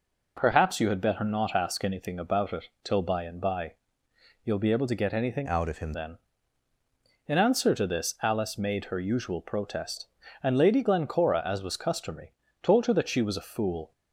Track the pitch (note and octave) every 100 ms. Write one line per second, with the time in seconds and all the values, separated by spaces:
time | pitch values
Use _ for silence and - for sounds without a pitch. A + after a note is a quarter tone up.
0 | _ _ _ - B2 C#3 F#3 - A2 G2
1 | G#2+ G2+ G#2+ G#2+ G#2+ F#2+ F2 - G2 F#2+
2 | - F2+ E2+ G2 G2 E2+ - _ - G#2
3 | F#2+ F2+ E2+ F2 G2 F#2 E2 _ _ _
4 | _ _ _ _ - G2+ G#2+ A#2 C3+ A2
5 | G2+ A2 B2 A2+ C#3 E2+ E2 D#2 D#2+ D#2
6 | D#2+ E2+ _ _ _ _ _ _ _ _
7 | _ _ - D3+ A3+ B3+ A3+ C#3+ G2 F2
8 | - - A2+ A2 G#2+ - G2+ G2+ - F#2
9 | F#2 B2 - E2+ - G#2+ G2+ E2 - -
10 | - _ - - C3+ B2+ F3 B3+ G#3+ F#3
11 | D3+ - E3 E2+ F2 G2 F#2+ - - D#3+
12 | - D#2+ F2 _ _ _ - A3 A#3 F#3
13 | - C3 G#2+ F#2+ - - G2+ E2+ D#2 _
14 | _